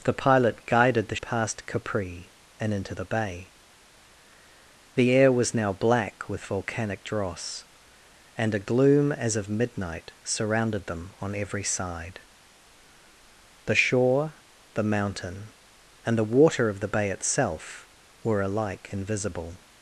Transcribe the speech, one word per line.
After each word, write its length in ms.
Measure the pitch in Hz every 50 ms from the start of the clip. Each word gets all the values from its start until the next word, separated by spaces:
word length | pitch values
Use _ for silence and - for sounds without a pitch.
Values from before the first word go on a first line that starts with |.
| -
The 100 | - 117
pilot 520 | - - 135 131 131 123 110 - - -
guided 440 | - 120 117 123 131 120 113 101 -
the 120 | 113
past 520 | - - - 123 117 110 104 - - -
Capri 680 | - - 113 - - - 113 95 90 87 90 87 - - - - - - -
and 140 | 110 107
into 220 | 104 98 95 - -
the 120 | 95 95
bay. 460 | - 110 113 110 98 90 87 92 - - - - - - - - - - - - - - - - - - - - - - - - - - - - - -
The 160 | 131 123 123
air 200 | 127 131 135 135
was 220 | 127 123 117 - -
now 180 | 117 107 101
black 560 | 95 - - 113 120 120 104 95 - - -
with 160 | - 101 90 -
volcanic 600 | - 107 95 90 - - - 113 104 95 - -
dross 600 | - 113 107 101 90 87 - - - - - - - - - - - - - - - - - - - -
and 200 | - 113 110 104
a 40 | 101
gloom 520 | 98 - 117 123 135 139 143 147 143 143
as 240 | 147 - 123 117 107
of 120 | 110 95
midnight 640 | 104 107 107 120 123 - - 92 85 80 87 - - - - -
surrounded 640 | - - - 113 107 110 113 113 113 107 101 90
them 240 | - 90 82 87 95 - -
on 140 | 98 98 101
every 280 | 101 104 - - 104 95
side. 580 | - - - 95 90 87 82 82 90 92 - - - - - - - - - - - - - - - - - - - - - - - - - - - - - -
The 100 | - -
shore, 580 | - - - 135 127 127 127 127 139 151 156 147 - - - - - - - -
the 100 | 113 104
mountain 680 | 107 107 104 101 101 90 - - 90 87 98 104 110 - - - - - - - - - - -
and 140 | 117 117
the 60 | 110 110
water 440 | 107 117 131 151 165 - - 120
of 120 | 110 98 98
the 80 | 107
bay 240 | 98 - 110 104 98
itself 760 | 92 - - - - - 131 101 78 - - - - - - - - - - - - - -
were 180 | 117 107 101
alike 460 | 98 98 98 110 110 101 90 - - -
invisible. 680 | - 98 95 95 107 101 101 98 82 90 82 82 92 - - - - -